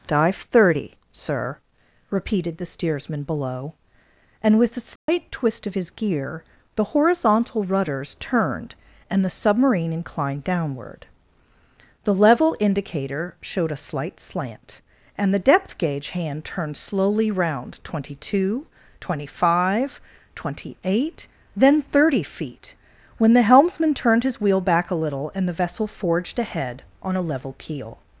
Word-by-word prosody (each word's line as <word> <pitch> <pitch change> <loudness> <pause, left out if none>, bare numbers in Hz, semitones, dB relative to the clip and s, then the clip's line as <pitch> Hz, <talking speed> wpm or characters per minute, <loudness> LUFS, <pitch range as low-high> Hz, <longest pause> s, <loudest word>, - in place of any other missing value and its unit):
"Dive 160 +3 +2
thirty, 180 - +4
sir," - - -4 0.5
repeated 180 -4 -2
the 180 - -6
steersman 155 -3 -3
below, 140 -1 -5 0.7
and 215 0 +6
with 235 0 +3
a 245 - -5
slight 330 +8 -3
twist 230 -3 -1
of 205 - -7
his 180 -4 -3
gear 160 - -4 0.3
the 215 +6 -2
horizontal 235 -9 +3
rudders 170 -8 -2
turned 235 -4 -2 0.3
and 195 -1 +2
the 185 - 0
submarine 205 -5 +3
inclined 145 -4 -5
downward; 155 - -4 1.0
the 205 - +2
level 235 +11 +6
indicator 175 -6 -2
showed 165 -4 -2
a 150 - -5
slight - - -4
slant - - -8 0.4
and 200 -1 +2
the 200 - -2
depth 375 +8 +5
gauge 145 -4 -2
hand 155 -4 -5
turned 155 -5 -5
slowly 205 +3 +1
round 165 - -3
twenty 145 -3 -8
two, 200 - -1 0.3
twenty 150 -6 -5
five, 180 - +1 0.3
twenty - - -8
eight, 230 - -1 0.3
then 275 +3 +7
thirty 290 +1 +3
feet, - - -8 0.4
when 225 0 +7
the 245 0 +7
helmsman 300 - +6
turned 235 -3 +3
his 260 -4 -2
wheel 195 -2 +3
back 175 -2 +2
a 185 - -1
little 150 -2 -3
and 190 -1 -1
the 175 -1 -5
vessel 180 +4 -1
forged 180 -1 -2
ahead 135 - -4 0.2
on 185 -1 -2
a 185 - 0
level 135 -5 -5
keel. 135 -8 -9
185 Hz, 140 wpm, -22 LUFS, 155-220 Hz, 1.0 s, then